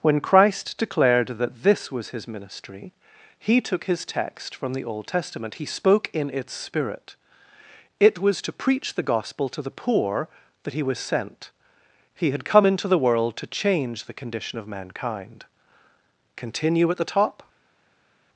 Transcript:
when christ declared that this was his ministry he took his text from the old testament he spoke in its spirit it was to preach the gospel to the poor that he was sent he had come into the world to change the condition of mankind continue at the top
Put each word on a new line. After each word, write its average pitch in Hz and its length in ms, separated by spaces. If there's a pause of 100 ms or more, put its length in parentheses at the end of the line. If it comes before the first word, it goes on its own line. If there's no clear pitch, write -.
when 151 180
christ - 600
declared 123 580
that 120 240
this 202 300
was 120 180
his 113 180
ministry 101 640 (480)
he 240 220
took 185 220
his 180 220
text - 500
from 131 180
the 131 100
old 107 220
testament 123 500
he 151 100
spoke 196 460
in 147 200
its 127 220
spirit - 600 (880)
it 202 200
was 196 220
to - 100
preach - 440
the 165 80
gospel 127 460
to - 120
the 127 100
poor 131 560 (360)
that 143 100
he 151 80
was 131 160
sent - 540 (640)
he 156 160
had 139 140
come 208 220
into 196 220
the 175 120
world 117 380
to 110 100
change 139 580
the - 80
condition 117 440
of 104 120
mankind 101 800 (880)
continue 165 540
at 175 80
the 170 60
top - 380 (920)